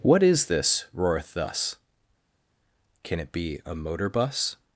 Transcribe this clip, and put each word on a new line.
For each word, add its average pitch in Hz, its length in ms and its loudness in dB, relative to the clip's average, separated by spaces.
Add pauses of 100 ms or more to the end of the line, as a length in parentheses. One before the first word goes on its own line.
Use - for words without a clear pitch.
What 185 200 6
is 180 240 4
this - 380 0 (100)
roareth 85 400 0
thus? - 400 -4 (1300)
Can 85 160 -4
it 73 140 -10
be 82 340 -6
a 82 80 -8
Motor 80 340 -4
Bus? - 480 -2 (180)